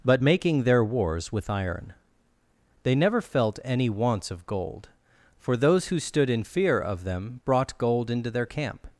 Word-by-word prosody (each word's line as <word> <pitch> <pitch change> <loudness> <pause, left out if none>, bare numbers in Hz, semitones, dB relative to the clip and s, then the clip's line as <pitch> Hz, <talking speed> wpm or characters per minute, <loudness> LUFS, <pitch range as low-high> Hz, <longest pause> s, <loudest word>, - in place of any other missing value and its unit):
But 130 0 +4
making 160 -2 +3
their 125 -1 +5
wars 85 -8 -2
with 105 -2 -5
iron 95 -4 -5 0.9
they 130 +1 +3
never 200 - +3
felt 115 - -1
any 125 -1 0
wants 110 -3 -1
of 90 -1 -12
gold; - - -7 0.5
for 125 - -1
those 165 +8 +4
who 175 -3 -1
stood 145 -3 +1
in 115 -3 0
fear 180 - +1
of 95 -4 -5
them 95 +7 -7
brought 130 0 +1
gold 120 0 0
into 120 0 -2
their 120 +1 -2
camp. 145 +5 -7
120 Hz, 175 wpm, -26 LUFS, 110-135 Hz, 0.9 s, their